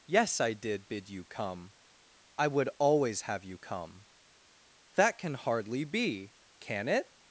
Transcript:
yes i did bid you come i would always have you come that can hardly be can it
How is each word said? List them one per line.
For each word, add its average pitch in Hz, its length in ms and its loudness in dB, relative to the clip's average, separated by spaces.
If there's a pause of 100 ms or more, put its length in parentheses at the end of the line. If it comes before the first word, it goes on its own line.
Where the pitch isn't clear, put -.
yes 202 360 4
i 117 120 4
did 104 340 -4
bid 101 220 -6
you 95 140 -8
come 92 500 -8 (640)
i 147 100 2
would 139 220 2 (100)
always 143 420 4
have 98 220 -4
you 92 160 -12
come 90 480 -10 (880)
that 214 240 4
can 156 160 -4
hardly 117 480 0
be 147 500 -2 (260)
can 104 280 -4
it 226 260 0 (160)